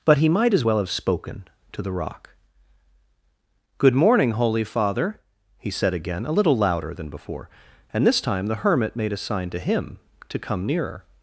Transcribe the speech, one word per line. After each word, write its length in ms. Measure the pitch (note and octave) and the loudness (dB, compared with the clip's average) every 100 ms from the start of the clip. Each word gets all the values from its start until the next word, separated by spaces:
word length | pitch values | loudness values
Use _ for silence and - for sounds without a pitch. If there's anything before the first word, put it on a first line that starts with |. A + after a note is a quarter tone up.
But 140 | - C#3+ | 6 4
he 120 | D#3 | 6
might 240 | F3+ A#3+ | 4 4
as 120 | F#3+ | 4
well 160 | A2+ A2 | 2 2
have 120 | F#2 | 0
spoken 580 | - - F2 - - - _ _ | -2 -2 -2 -4 -12 -16 _ _
to 100 | - | -8
the 80 | G2 | -6
rock. 400 | F#2 E2 - - _ _ _ _ _ _ _ _ _ _ _ _ _ _ _ | -4 -6 -10 -20 _ _ _ _ _ _ _ _ _ _ _ _ _ _ _
"Good 180 | C3+ B2 | 4 6
morning, 360 | F3+ A#3+ B2+ | 4 4 2
holy 300 | A2 A#2 A2+ | 2 0 0
father," 560 | G#2+ A#2 G#2 G2+ F3+ G#3+ _ _ _ _ | -2 0 0 0 -4 -6 _ _ _ _
he 120 | - | -8
said 220 | - G2 | -2 -2
again, 320 | F2 F2+ F2 | -2 -4 -6
a 80 | B2+ | -2
little 240 | E3 F#3+ B2 | 0 2 2
louder 380 | G2 E2+ D#2+ | 2 0 -4
than 160 | D#2 D#2 | -10 -10
before, 380 | - - D2+ - - - - _ | -12 -10 -12 -12 -20 -20 -20 _
and 140 | G#2+ E3+ | 0 2
this 140 | C4+ | 2
time 260 | - F#2+ G2+ | -2 -2 -2
the 160 | G#2+ | -2
hermit 320 | G#3 D#3 A2 | 0 0 0
made 180 | A#2 G#2+ | -2 -4
a 40 | G2+ | -4
sign 340 | - G2+ F2+ | -4 -4 -4
to 80 | F2 | -6
him 400 | A2 G#3+ D2 - _ _ - | -4 -4 -4 -14 _ _ -10
to 100 | B2+ | -10
come 260 | - G2 | -6 -4
nearer. 400 | G2+ E3+ B2+ E2+ _ _ | -2 -4 -4 -10 _ _